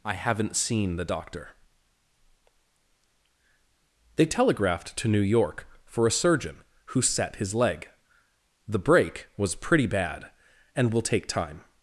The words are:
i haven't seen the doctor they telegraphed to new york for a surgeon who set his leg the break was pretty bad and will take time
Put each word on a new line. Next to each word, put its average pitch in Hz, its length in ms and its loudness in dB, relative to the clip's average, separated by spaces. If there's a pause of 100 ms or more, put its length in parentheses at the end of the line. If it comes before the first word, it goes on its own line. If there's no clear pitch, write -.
i 104 100 -4
haven't 104 420 -2
seen 101 400 0
the 85 100 -4
doctor 82 440 -8 (2750)
they 160 100 6
telegraphed 120 720 0
to - 100 -4
new 104 140 4
york 101 460 0 (180)
for 117 220 2
a 107 100 2
surgeon 113 460 0 (240)
who 131 140 0
set - 340 -2
his 101 180 -6
leg 107 340 0 (800)
the 104 120 -2
break 117 480 2 (100)
was 101 160 0
pretty 151 320 2
bad 90 460 -4 (440)
and 123 160 2
will 113 120 0
take - 240 -2
time 80 380 -6 (180)